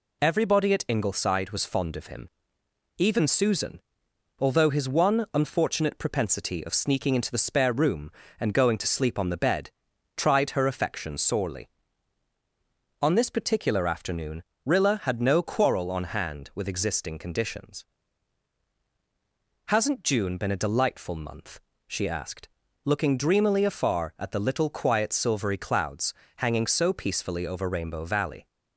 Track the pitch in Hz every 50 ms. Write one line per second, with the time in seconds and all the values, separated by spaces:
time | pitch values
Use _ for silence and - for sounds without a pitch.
0 | _ _ _ _ 143 160 160 208 226 185 202 202 190 202 196 196 - - 117 110
1 | 101 101 98 - - 104 95 95 95 - 107 98 - - - - 90 82 76 78
2 | - - 64 57 - - _ _ _ _ _ _ _ _ _ _ _ _ _ -
3 | 175 214 196 233 160 139 - - 202 214 202 - - - - - _ _ _ _
4 | _ _ _ _ _ _ _ _ 135 135 127 160 160 151 135 147 131 131 131 160
5 | 175 202 220 233 214 _ - 147 151 - - 175 160 - - - 156 147 - _
6 | - 143 - 139 117 98 - - - - 92 85 - 85 - - - - 139 131
7 | - 143 131 123 117 - - 113 - - - 143 131 127 117 127 160 131 92 73
8 | 73 - _ - - - - - 117 107 104 139 131 123 113 104 - - - -
9 | 135 123 - - 95 90 87 85 - 127 98 76 71 - _ _ _ _ _ _
10 | _ _ _ - - 156 139 139 143 - - 139 135 135 127 - - - - -
11 | - 82 73 69 - - 123 110 95 82 69 62 58 _ _ _ _ _ _ _
12 | _ _ _ _ _ _ _ _ _ _ _ _ _ _ _ _ _ _ _ _
13 | 139 151 175 214 247 - - 233 - - 220 214 - 135 107 98 87 87 82 -
14 | - - 87 82 80 76 80 82 - _ _ _ _ 127 165 196 190 202 214 208
15 | - - 120 117 120 127 147 170 170 - - - 214 139 117 92 90 87 92 92
16 | 90 82 - 107 90 80 73 73 71 - - 98 95 98 92 90 107 107 - -
17 | - 82 80 78 - 90 82 - 113 - - - - - - - - _ _ _
18 | _ _ _ _ _ _ _ _ _ _ _ _ _ _ _ _ _ _ _ _
19 | _ _ _ _ _ _ _ _ _ _ _ _ _ - 202 226 220 277 277 220
20 | - - 143 117 98 90 90 90 107 98 101 90 107 104 107 120 131 131 - -
21 | - - 87 80 76 73 73 76 _ - - - _ _ _ _ _ _ - -
22 | 104 85 82 76 67 - - - - _ _ _ _ _ _ _ _ 139 143 -
23 | - 143 135 123 135 151 190 208 208 208 196 196 202 202 - - - 113 95 85
24 | 82 80 _ - 98 - - 104 101 123 - - 156 147 - - - 135 117 107
25 | 107 - - - - 123 110 104 110 101 98 92 - - 127 101 82 69 69 -
26 | - - - _ - _ _ - - 120 117 113 113 - - - 170 180 190 -
27 | - 101 92 - - - 90 87 87 82 92 90 95 92 90 87 82 82 82 80
28 | 82 85 104 104 95 80 62 - - _ _ _ _ _ _